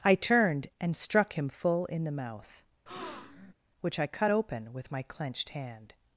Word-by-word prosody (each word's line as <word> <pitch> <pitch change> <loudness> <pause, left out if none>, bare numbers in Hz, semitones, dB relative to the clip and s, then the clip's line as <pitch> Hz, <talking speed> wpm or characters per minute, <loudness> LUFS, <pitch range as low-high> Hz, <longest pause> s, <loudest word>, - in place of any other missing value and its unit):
I 195 -1 +8
turned 190 - +4
and 170 -3 -1
struck 210 -1 +5
him 150 -4 -3
full 175 +6 0
in 165 -2 -4
the 155 - -4
mouth, 120 -7 -10 1.2
which 175 -2 -2
I 150 - +1
cut 210 +6 +1
open 120 - -1
with 130 0 -11
my 135 -1 -5
clenched 135 -1 -5
hand. 115 -7 -11
155 Hz, 165 wpm, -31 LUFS, 130-180 Hz, 1.2 s, I